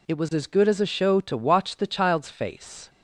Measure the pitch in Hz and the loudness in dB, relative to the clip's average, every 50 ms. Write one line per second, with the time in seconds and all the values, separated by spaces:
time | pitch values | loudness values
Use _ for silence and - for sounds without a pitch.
0 | _ - 160 147 165 151 160 151 139 - - 190 208 214 208 180 208 175 - - | _ -6 -4 -4 -2 -2 -2 -4 -4 0 2 4 4 4 4 0 -2 -4 -2 0
1 | 190 196 190 196 - - - 117 113 135 175 190 190 - - _ 208 196 - - | 2 2 2 2 0 -2 -6 -2 2 4 4 4 2 -2 -6 _ -6 -6 -2 0
2 | 190 180 170 160 139 - - - 117 98 - - - - - - - - _ _ | 0 2 2 0 -2 -8 -8 -6 -6 -6 -6 -12 -18 -18 -18 -18 -20 -20 _ _